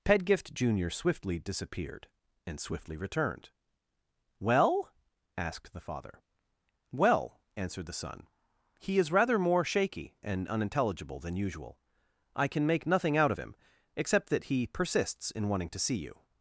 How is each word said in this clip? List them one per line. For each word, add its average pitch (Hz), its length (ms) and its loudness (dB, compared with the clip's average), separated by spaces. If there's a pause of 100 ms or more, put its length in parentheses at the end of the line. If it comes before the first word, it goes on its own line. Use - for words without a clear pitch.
Pedgift 196 500 4
Junior 104 360 2
swiftly 98 480 0
disappeared - 680 -8 (400)
and 80 120 -8
swiftly 80 380 -8
returned. 98 540 -4 (880)
"Well?" 170 540 4 (440)
asked 82 360 -6
the 85 120 -14
father. 69 340 -10 (720)
"Well," 127 480 2 (160)
answered 90 300 -6
the - 60 -10
son, - 360 -10 (500)
"he 196 180 -2
is 165 140 4
rather 220 280 4
more 175 260 4
shaky - 580 -2
and 95 240 -2
unintelligible 101 720 -2
than 85 160 -6
usual. 82 460 -6 (560)
I 139 100 0
can 147 180 0
make 160 220 0
nothing 165 300 2
out 147 160 4
of 85 80 -2
him, 57 180 -12 (380)
except 196 340 0
that - 160 0
he 127 220 0
persists - 640 -2
in 104 180 -2
wanting 90 220 0
to 95 80 -10
see 127 180 -2
you. 65 300 -10 (140)